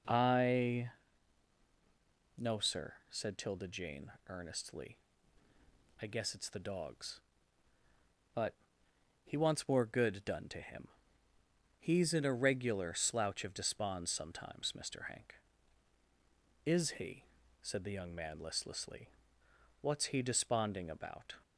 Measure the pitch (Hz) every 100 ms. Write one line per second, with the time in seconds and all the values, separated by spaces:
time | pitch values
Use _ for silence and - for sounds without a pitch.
0 | - 117 123 127 123 127 123 120 120 -
1 | _ _ _ _ _ _ _ _ _ _
2 | _ _ _ - 120 107 - 90 73 -
3 | _ - 110 95 - 95 92 95 87 71
4 | - - - 92 82 - - 85 65 -
5 | _ _ _ - _ - - _ _ -
6 | 110 113 107 104 - 104 101 98 73 -
7 | - - _ _ _ _ _ _ _ _
8 | _ _ _ - 107 - _ _ _ _
9 | _ _ - 147 156 151 - 135 113 123
10 | 113 101 101 82 - 87 - - - -
11 | _ _ _ _ _ _ _ _ - 175
12 | 170 165 139 123 135 135 123 101 87 -
13 | - 117 101 - 101 92 - - 104 92
14 | 87 - 80 - - - - - - -
15 | - - - - _ _ _ _ _ _
16 | _ _ _ _ _ _ 147 175 156 -
17 | 92 - - - _ _ - 101 95 98
18 | 87 85 80 80 80 - - - - -
19 | 120 - _ _ _ - - _ 143 147
20 | - 139 123 117 - 117 107 95 85 76
21 | - - - - _